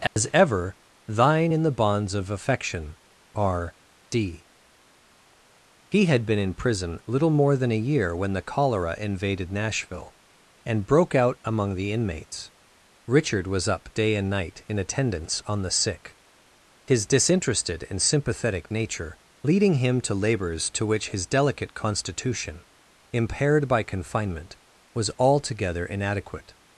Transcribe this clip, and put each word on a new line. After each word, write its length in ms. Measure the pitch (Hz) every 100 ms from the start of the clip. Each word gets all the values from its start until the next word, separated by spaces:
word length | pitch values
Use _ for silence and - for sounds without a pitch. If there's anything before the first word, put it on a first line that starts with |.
As 260 | - 107 113
ever, 420 | 151 180 101 90 - _ _ -
thine 460 | 107 131 156 165
in 120 | 160
the 100 | 160
bonds 420 | 120 107 101 104
of 160 | 101 95
affection, 640 | 101 - 127 - 90 76 78 _ _ _
R 400 | - 98 90 85 - _ _ _
D 360 | 120 98 82 _ _ _ _ _ _ _ _ _ _ _ _ _ _ _
He 140 | 202
had 200 | 180 127
been 140 | 110 107
in 140 | 95
prison 480 | 87 127 101 87 82
little 260 | - 127 160
more 260 | 151 143 139
than 160 | 127
a 120 | 110
year 300 | 117 147 90
when 160 | 85 98
the 100 | 95
cholera 540 | - - 139 107 82 -
invaded 540 | 104 95 98 95 90
Nashville, 640 | 98 110 - - 87 - _ _ _ _ _
and 220 | - 113 101
broke 280 | 147 175 135
out 200 | 123 127
among 320 | - 110 101
the 160 | 92 101
inmates; 600 | 110 107 85 - - - _ _ _ _ _ -
Richard 360 | 139 - 104
was 220 | 90 95 107
up 260 | 87 -
day 220 | - 110
and 140 | 104 98
night 340 | 101 98 - -
in 100 | 104
attendance 640 | 92 - 131 85 82 - -
on 160 | 104
the 80 | 92
sick, 460 | - - 82 - - _ _ _ _ _ _ -
his 180 | 123
disinterested 800 | - 135 - 180 - 104 - 82 -
and 120 | 98
sympathetic 680 | - 151 135 113 113 92 -
nature 460 | 107 110 - 82 - _ _
leading 320 | 131 196 202
him 260 | 147 127 127
to 120 | -
labors 560 | 101 107 113 90 82 -
to 160 | - 107
which 220 | 107 -
his 180 | 101 90
delicate 480 | 135 143 - 95
constitution, 880 | - 110 101 - - 127 117 - 80 - _ _ _ _
impaired 560 | 117 113 - 143 151 139
by 160 | 123
confinement, 720 | 101 95 85 113 104 82 80 - _ _ _
was 160 | 120 104 -
altogether 680 | 127 143 - 104 95 85
inadequate. 680 | 87 101 101 101 - - - - _